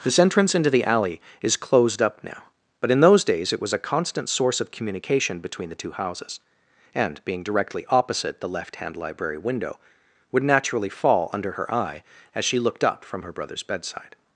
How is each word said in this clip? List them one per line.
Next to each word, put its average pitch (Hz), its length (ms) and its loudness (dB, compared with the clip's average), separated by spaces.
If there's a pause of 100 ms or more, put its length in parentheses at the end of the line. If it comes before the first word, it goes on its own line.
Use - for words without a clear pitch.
This 135 160 2
entrance 190 360 4
into 151 160 4
the 127 120 4
alley 104 380 0 (220)
is 110 140 0
closed 120 440 4
up 107 220 0
now, - 200 -14 (360)
but 117 100 -2
in 131 120 4
those 190 220 8
days 90 300 0
it 107 80 -4
was 104 100 -2
a 104 60 0
constant - 520 -4
source 127 300 0
of 107 120 -6
communication 101 680 -2
between 85 300 -8
the 82 60 -10
two 85 160 -10
houses, - 480 -8 (560)
and, 95 280 -2
being 90 200 -4
directly 98 460 0
opposite 98 520 0
the 92 80 -6
left 90 280 -8
hand 85 200 -10
library 78 400 -6
window, 95 400 -4 (540)
would 127 120 2
naturally 135 460 2
fall 101 420 2
under 101 200 -4
her - 200 -6
eye 87 300 -4 (320)
as 110 100 -4
she - 140 0
looked 117 260 0
up - 220 0
from 92 160 -8
her 87 100 -12
brother's - 320 -10
bedside. - 520 -10 (200)